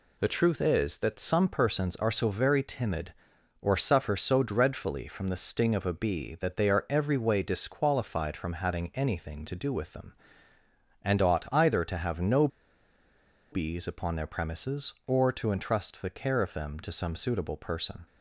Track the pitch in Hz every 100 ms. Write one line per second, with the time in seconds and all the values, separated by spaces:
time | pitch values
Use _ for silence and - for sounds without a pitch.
0 | _ _ - - 170 156 151 113 71 -
1 | 107 - - 165 185 - 117 - 92 -
2 | 110 - 113 98 131 139 - - 117 80
3 | - - _ _ _ _ 101 95 - 139
4 | - 98 - 131 123 104 131 131 - 69
5 | - - 95 92 - - 117 104 92 85
6 | 110 87 57 - 92 - 104 101 - 143
7 | 147 139 113 101 92 92 - - 147 139
8 | - 85 78 - 87 85 90 87 85 -
9 | 139 87 - 73 80 90 143 117 76 -
10 | - _ - - _ _ _ _ _ _
11 | 98 101 92 85 - 143 165 104 82 87
12 | 87 80 90 131 147 _ _ _ _ _
13 | _ _ _ _ _ - 78 85 - -
14 | 87 82 78 - 80 80 127 143 - -
15 | - 131 131 - 113 98 - 110 - -
16 | 92 - 131 131 95 80 76 78 - -
17 | 87 82 - 110 78 78 - 82 - -
18 | - _